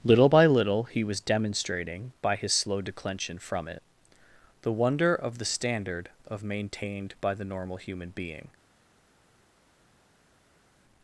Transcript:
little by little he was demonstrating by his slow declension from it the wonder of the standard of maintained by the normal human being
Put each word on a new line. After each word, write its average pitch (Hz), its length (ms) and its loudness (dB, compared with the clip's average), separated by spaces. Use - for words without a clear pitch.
little 120 260 8
by 156 180 8
little 113 380 4
he 113 180 -4
was 104 180 -4
demonstrating 104 920 -2
by 101 120 0
his 101 160 -6
slow 101 300 0
declension 95 560 -8
from 90 300 -8
it 85 160 -12
the 117 80 0
wonder 139 420 2
of 120 240 -4
the 113 80 -10
standard 98 640 -4
of 107 180 -10
maintained 101 800 -8
by 98 140 0
the 101 100 -8
normal 92 320 -8
human 90 320 -10
being 87 400 -10